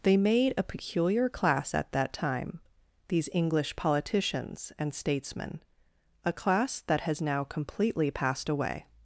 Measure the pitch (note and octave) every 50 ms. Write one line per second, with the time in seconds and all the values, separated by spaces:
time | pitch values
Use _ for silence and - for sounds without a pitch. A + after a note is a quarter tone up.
0 | - G3 F#3+ G3 G3 G#3 A3+ A#3+ C4 C4+ B3+ - F#3 - - - - - - F3
1 | E3 F3+ G#3 A#3 B3+ B3 - - - E3 C#3 C#3 C#3 - - D3+ - - - C3+
2 | C3 - - - - D3 C3 B2 - - - E3 - _ _ _ _ _ _ _
3 | _ - F3+ E3 D#3 - - F3 E3 E3 D#3+ D#3 C#3+ - - - - D#3+ D3 D3
4 | - - - G3+ F3+ - - C3+ A#2 - - - - - - - D3+ D3 - -
5 | - - C#3+ C#3 - - - - - - - D#3 - _ _ _ _ _ _ _
6 | _ _ _ _ - F3 E3 - - G3+ F#3 G3+ A#3+ C4+ - - _ - D#3 D3
7 | - D#3+ D3+ - D#3+ D3+ C#3 C#3+ C#3+ - - D#3 D3 - - - G3+ A#3 - E3
8 | D#3 C#3 - - D3 C3 C#3 - - - D3+ C#3 C3 - B1+ - - _ - -
9 | -